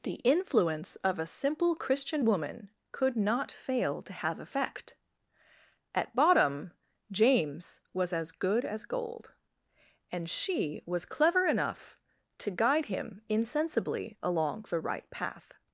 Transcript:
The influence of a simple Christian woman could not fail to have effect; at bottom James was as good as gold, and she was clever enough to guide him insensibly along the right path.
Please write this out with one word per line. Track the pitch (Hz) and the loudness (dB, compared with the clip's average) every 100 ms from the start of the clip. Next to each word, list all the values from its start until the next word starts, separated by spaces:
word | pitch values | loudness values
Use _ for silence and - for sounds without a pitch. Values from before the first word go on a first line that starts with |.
The | - - | -4 0
influence | 233 330 370 247 170 156 156 - | 2 2 4 2 2 0 -2 0
of | 190 190 | 0 -2
a | 160 | -2
simple | - 277 311 349 | 0 -2 2 0
Christian | 330 - 277 - 302 | 0 0 0 0 0
woman | 226 185 147 - 202 _ _ | 2 2 -2 -8 -14 _ _
could | - 262 233 | -2 0 2
not | 202 247 - | 0 0 -4
fail | - - 254 160 151 | -8 -4 0 0 -2
to | - | -8
have | 180 160 151 | -6 -4 -4
effect; | 151 - - - - - _ _ _ _ _ _ _ _ _ | -6 -4 -4 -6 -16 -20 _ _ _ _ _ _ _ _ _
at | 185 - 240 | -4 -2 2
bottom | 320 240 147 143 175 _ _ _ _ | 6 6 4 0 -10 _ _ _ _
James | 190 233 247 151 151 - - _ | 2 4 4 2 -4 -6 -6 _
was | 185 180 | -2 0
as | 165 160 | 0 -4
good | - 185 220 | -2 0 0
as | 277 220 - | 0 -6 -4
gold, | - - - - _ _ _ _ _ _ _ _ | -4 -4 -8 -14 _ _ _ _ _ _ _ _
and | 180 165 | -6 -4
she | - - 339 151 - - | -4 -2 0 -2 -4 -4
was | 175 - | -4 -4
clever | - 311 359 370 | 4 4 4 2
enough | 220 135 101 - - _ _ _ - | 2 0 -4 -14 -20 _ _ _ -6
to | - | -6
guide | 180 226 302 285 | 2 2 2 0
him | 202 - 196 _ | -4 -6 -12 _
insensibly | 214 226 302 320 - 175 117 92 - | 0 2 0 2 0 0 -4 -4 -4
along | 180 175 151 - - | -2 0 0 -2 -4
the | 165 | -4
right | - 87 _ | -2 -6 _
path. | - 175 - - - _ | -8 -6 -8 -20 -20 _